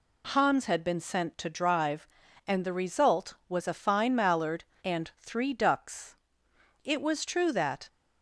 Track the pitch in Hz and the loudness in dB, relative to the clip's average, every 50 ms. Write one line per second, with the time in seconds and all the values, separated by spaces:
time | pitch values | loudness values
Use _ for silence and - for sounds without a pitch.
0 | _ _ _ _ - - - 277 277 277 277 269 - - 175 165 165 180 175 170 | _ _ _ _ -12 -2 2 4 4 4 4 2 2 0 -2 0 0 -2 -2 -2
1 | - - - 190 170 160 _ - - 170 160 - 180 175 175 165 156 147 147 156 | -4 -4 -2 -2 -2 -2 _ -8 -10 -8 -4 0 0 2 2 2 2 0 -2 -4
2 | - _ _ _ _ _ - - _ - 196 190 175 185 180 185 185 175 - - | -8 _ _ _ _ _ -20 -14 _ -2 -2 0 0 -2 -2 -2 -4 -4 2 4
3 | 294 247 175 180 - - - _ _ _ 180 175 - 185 165 - - 214 202 208 | 4 4 4 2 -2 -8 -20 _ _ _ -4 -4 -2 -4 -8 -2 0 0 2 2
4 | 220 254 254 240 214 185 170 165 160 156 165 165 - _ _ _ - 185 175 165 | 2 2 2 2 4 4 2 2 0 -2 -4 -6 -10 _ _ _ -4 -2 -2 -2
5 | 165 - _ _ - - - 226 247 277 269 - 226 180 139 - _ - - - | -4 -6 _ _ -18 -6 -4 -4 -2 -2 -2 2 2 2 2 2 _ -16 -16 -16
6 | - - - _ _ _ _ _ _ _ _ _ _ _ _ _ _ 254 311 262 | -16 -18 -20 _ _ _ _ _ _ _ _ _ _ _ _ _ _ -4 -4 -2
7 | - 311 311 294 - - - 349 359 330 262 180 156 139 139 - - - _ _ | 0 -2 -2 -2 -4 -4 -2 0 0 2 2 0 0 0 -2 -6 -12 -20 _ _
8 | _ _ _ _ | _ _ _ _